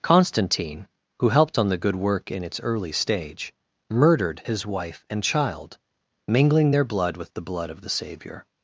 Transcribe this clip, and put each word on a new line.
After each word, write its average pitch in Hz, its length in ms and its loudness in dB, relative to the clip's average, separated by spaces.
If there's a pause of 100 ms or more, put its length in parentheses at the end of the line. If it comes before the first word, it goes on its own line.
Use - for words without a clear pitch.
Constantine, 98 840 2 (320)
who 123 100 4
helped 147 300 2
on 104 100 2
the 95 80 0
good 95 180 0
work 98 360 -2
in 95 120 -6
its 87 180 -8
early 107 300 -4
stage, 80 600 -4 (340)
murdered 117 580 2
his 110 200 -4
wife 92 460 -8
and 107 120 -2
child, 117 540 -4 (500)
mingling 147 440 4
their 143 160 2
blood 90 320 -2
with 85 160 -12
the 87 80 -8
blood 85 280 -6
of 85 120 -14
the - 80 -12
Savior. 82 560 -10 (180)